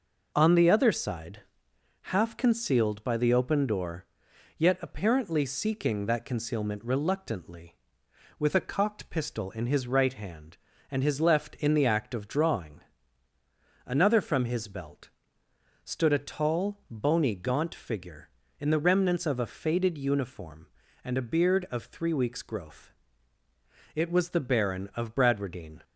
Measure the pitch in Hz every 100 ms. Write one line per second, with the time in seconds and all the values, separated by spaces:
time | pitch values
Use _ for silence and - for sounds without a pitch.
0 | _ _ _ - 160 170 170 214 240 156
1 | - 82 80 104 _ _ _ _ _ _
2 | - 185 226 - 247 226 - 127 110 104
3 | - 117 120 123 127 151 135 98 87 87
4 | - _ _ - - _ 165 180 - -
5 | 202 262 220 160 135 - 214 220 131 104
6 | 101 117 - 120 - 113 104 104 117 135
7 | 156 185 - 101 78 87 85 _ _ _
8 | _ _ - _ 147 185 - - 208 214
9 | - 170 - - 95 110 120 139 123 135
10 | 131 127 101 80 78 - _ _ _ 135
11 | 139 139 165 151 - - 147 156 131 107
12 | - 117 101 143 160 113 78 73 - _
13 | _ _ _ _ _ _ _ _ - 131
14 | 190 220 - 139 117 120 107 98 76 -
15 | - _ _ _ _ _ _ _ - -
16 | 160 143 135 - 151 165 202 202 _ 113
17 | 139 165 143 95 120 131 165 - - 107
18 | 87 76 - _ _ _ 143 156 160 190
19 | 185 175 156 123 117 - 160 175 185 156
20 | 135 139 127 - 82 78 78 _ _ _
21 | - 123 117 165 180 185 180 123 - -
22 | 165 151 123 120 - 104 78 - - _
23 | _ _ _ _ _ _ _ _ - 151
24 | 165 175 170 165 127 120 101 92 101 -
25 | 113 135 123 107 98 87 80 76 -